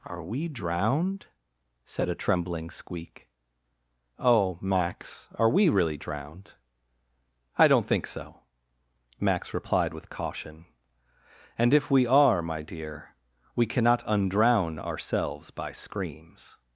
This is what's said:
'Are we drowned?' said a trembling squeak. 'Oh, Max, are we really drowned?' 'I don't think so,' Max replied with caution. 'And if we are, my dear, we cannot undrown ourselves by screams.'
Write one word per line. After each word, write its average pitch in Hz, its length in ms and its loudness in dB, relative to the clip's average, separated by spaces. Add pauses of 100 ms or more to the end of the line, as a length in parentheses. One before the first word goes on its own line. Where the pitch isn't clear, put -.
'Are 87 180 -8
we 127 240 -4
drowned?' 127 800 0 (580)
said - 240 -4
a 87 60 -2
trembling 85 540 -2
squeak. - 600 -10 (880)
'Oh, 104 440 4
Max, 92 720 -2
are 113 140 4
we 175 200 4
really 85 280 2
drowned?' 76 560 -8 (1040)
'I 160 100 6
don't 127 180 4
think 98 220 -2
so,' 76 340 -12 (760)
Max 95 340 0
replied 87 400 0
with 80 160 -12
caution. 82 560 -8 (920)
'And 120 160 4
if 143 180 2
we 131 160 4
are, 123 340 4
my 82 200 -4
dear, 78 540 -10 (400)
we 120 100 4
cannot 117 420 2
undrown 98 720 2
ourselves 78 720 -4
by 76 200 -8
screams.' - 840 -10 (180)